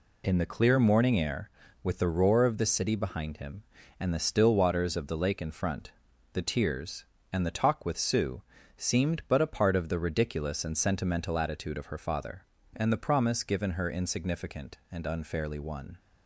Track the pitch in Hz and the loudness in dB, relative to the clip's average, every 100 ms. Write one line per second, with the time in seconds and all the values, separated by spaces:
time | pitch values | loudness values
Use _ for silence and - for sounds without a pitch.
0 | _ _ - 90 85 - 117 131 110 110 | _ _ 0 2 0 2 4 6 6 6
1 | 123 107 76 71 98 _ - _ 92 - | 4 2 0 -4 -10 _ -20 _ -4 0
2 | 87 82 92 113 123 110 107 - 101 110 | 0 4 4 4 2 2 0 0 0 0
3 | 101 - 78 76 73 95 - - - _ | -2 -4 -6 -8 -10 -12 -16 -20 -20 _
4 | 92 82 - - 113 107 90 85 90 85 | -2 0 0 4 4 6 4 2 0 -2
5 | 71 80 92 101 80 - 90 69 - _ | -4 -2 0 -2 -6 -4 -4 -4 -10 _
6 | _ _ _ 92 87 120 95 65 76 - | _ _ _ -6 -2 0 0 -2 -8 -14
7 | - _ _ 95 85 - 139 151 85 80 | -16 _ _ -2 -2 2 2 2 -6 -4
8 | - 123 71 64 _ - - - - 123 | 0 0 0 -6 _ -20 -20 -8 0 0
9 | 143 165 - 135 156 - 98 92 82 87 | 2 -2 0 2 2 2 2 2 0 -2
10 | 85 82 117 80 73 - 80 80 101 95 | 0 0 0 0 -4 -4 -4 0 0 0
11 | 92 85 92 82 78 76 - 73 73 78 | 0 -2 -2 -2 -2 -4 -6 -8 -8 -8
12 | - 76 58 - _ _ _ - 110 113 | -4 -6 -6 -14 _ _ _ -4 0 0
13 | - 147 117 117 - 98 101 87 87 87 | 0 2 2 -2 -2 -2 0 -2 -2 -2
14 | 90 - 87 85 87 78 65 - _ 87 | -2 -2 -4 -4 -6 -10 -12 -16 _ -8
15 | 78 82 78 80 76 73 76 73 90 87 | -4 -4 -4 -4 -4 -4 -6 -8 -10 -16
16 | _ _ | _ _